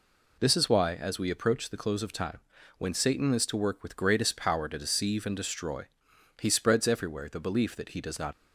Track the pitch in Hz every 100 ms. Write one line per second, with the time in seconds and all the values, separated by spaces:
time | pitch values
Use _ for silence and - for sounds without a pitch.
0 | _ _ _ _ 131 175 - 107 85 87
1 | 90 - 90 87 117 117 - 101 107 104
2 | 107 - 85 - _ - - _ 92 -
3 | 131 135 139 120 - 110 101 - - -
4 | 95 110 - - 95 82 76 76 73 -
5 | 101 107 104 95 - - 85 67 - _
6 | _ _ _ - 110 - 117 113 117 117
7 | 90 73 73 90 80 110 107 - - 90
8 | 78 - 78 - _